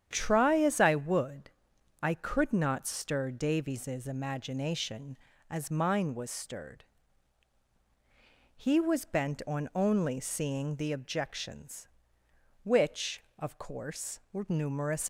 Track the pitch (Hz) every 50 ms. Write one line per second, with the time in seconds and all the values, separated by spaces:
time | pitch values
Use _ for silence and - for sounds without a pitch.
0 | _ _ - - - - 214 220 247 285 320 311 302 294 277 - 208 160 156 147
1 | 143 160 185 175 123 139 143 139 - - _ _ _ _ _ _ _ _ _ _
2 | - 160 170 - - - - 269 302 - 233 185 160 139 131 131 - - - -
3 | - - 151 139 131 131 127 120 147 151 156 160 143 139 135 120 - 139 127 127
4 | 123 139 135 131 135 139 135 127 - - 131 131 135 156 170 - - - 117 110
5 | 139 143 131 - - _ _ _ _ _ 165 165 147 - 156 156 165 180 196 208
6 | 190 156 123 120 120 123 - - - - 127 98 78 69 - - - _ _ _
7 | _ _ _ _ _ _ _ _ _ _ _ _ _ _ _ _ _ _ _ _
8 | _ _ _ _ _ _ _ _ _ _ _ - - 262 285 320 320 320 330 269
9 | - - - 156 139 143 147 - - - 147 147 147 - _ 180 190 208 214 202
10 | 175 147 127 131 - - - - 156 143 139 135 139 147 151 135 151 151 147 135
11 | 127 - - 160 139 - - - - - - 73 147 143 - - - _ _ _
12 | _ _ _ _ _ _ _ _ _ _ _ _ - 196 247 226 151 151 - -
13 | - - - - _ _ _ - 151 147 - _ - - 139 127 117 143 - -
14 | - - - - _ _ - 190 208 - 175 156 151 143 139 143 147 147 156 151
15 | -